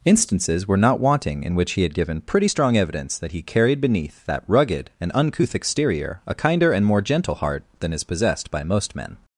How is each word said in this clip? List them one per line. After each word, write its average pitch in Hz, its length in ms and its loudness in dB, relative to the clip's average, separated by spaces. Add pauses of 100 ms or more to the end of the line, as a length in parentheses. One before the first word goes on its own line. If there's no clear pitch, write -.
Instances 95 640 2
were 98 140 4
not 120 180 4
wanting 123 440 0
in 85 100 -4
which 87 200 0
he 95 100 2
had 78 100 0
given 80 280 -2
pretty 202 260 0
strong 135 320 2
evidence 80 400 -2
that 80 160 -10
he 82 80 -6
carried 123 400 2
beneath 101 460 -2
that 71 200 -6
rugged 95 440 0 (100)
and 87 120 -4
uncouth 147 420 0
exterior 95 720 -2
a - 100 -6
kinder 170 360 2
and 101 140 2
more 104 160 4
gentle 135 340 -2
heart 71 300 -4 (160)
than 82 120 -4
is 76 120 -6
possessed 90 440 -2
by 73 140 -4
most 95 320 -2
men. - 240 -12 (180)